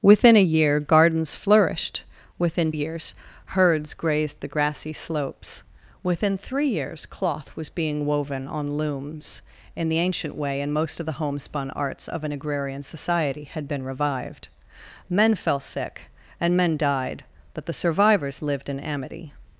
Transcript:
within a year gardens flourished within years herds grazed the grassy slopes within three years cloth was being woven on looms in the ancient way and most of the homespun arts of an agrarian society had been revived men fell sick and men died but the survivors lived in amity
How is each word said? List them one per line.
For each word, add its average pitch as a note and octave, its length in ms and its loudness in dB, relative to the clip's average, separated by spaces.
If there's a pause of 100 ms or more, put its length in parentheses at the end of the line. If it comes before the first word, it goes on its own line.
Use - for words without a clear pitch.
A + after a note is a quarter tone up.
within G#3+ 320 10
a G#3 60 8
year D#3 380 4
gardens D#3+ 560 4
flourished - 680 2 (340)
within E3 340 0
years D#3 440 -4 (360)
herds E3 420 2
grazed D3+ 480 -2
the D#3 80 -6
grassy D3 460 -2
slopes - 720 -6 (380)
within F#3+ 360 0
three C#4+ 300 -2
years D#3+ 360 -4
cloth D#3 520 -4
was D#3+ 120 -6
being D3+ 380 -2
woven C#3+ 420 -2
on D3 300 -4
looms D3+ 640 -6 (340)
in E3 140 0
the D#3+ 80 2
ancient F3 360 -2
way C#3 280 -2
and D3 100 -2
most D#3 260 -2
of D#3+ 60 -6
the D3+ 160 -6
homespun C#3+ 520 -4
arts - 360 -6
of D3 160 -6
an D3+ 80 -4
agrarian C#3+ 520 -4
society D3+ 680 -4
had D3 160 -6
been C#3 160 -4
revived C3+ 640 -4 (640)
men G#3+ 240 4
fell D3 260 0
sick - 480 -8 (320)
and F3 160 2
men E3+ 220 2
died C#3 460 0 (280)
but - 140 -8
the D#3 80 -4
survivors F3 680 2
lived C#3+ 300 -2
in C3+ 100 -4
amity D3 540 -8 (260)